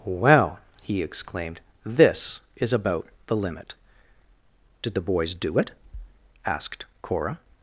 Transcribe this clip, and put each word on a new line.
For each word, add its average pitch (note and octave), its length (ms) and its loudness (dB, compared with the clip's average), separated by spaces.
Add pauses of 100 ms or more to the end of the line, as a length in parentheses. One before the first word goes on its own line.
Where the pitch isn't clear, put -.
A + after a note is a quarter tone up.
"Well," G2 560 4 (220)
he G2 200 -4
exclaimed, E2 600 -8 (220)
"this B2 560 4 (160)
is A#2 180 -2
about G2 360 -2 (180)
the A2+ 80 0
limit!" F2+ 400 -6 (1040)
"Did G2+ 140 -6
the F#2+ 60 0
boys E2+ 340 0
do E2+ 240 -2
it?" G#3 140 0 (760)
asked - 400 -6 (160)
Cora. F#2 380 -4 (240)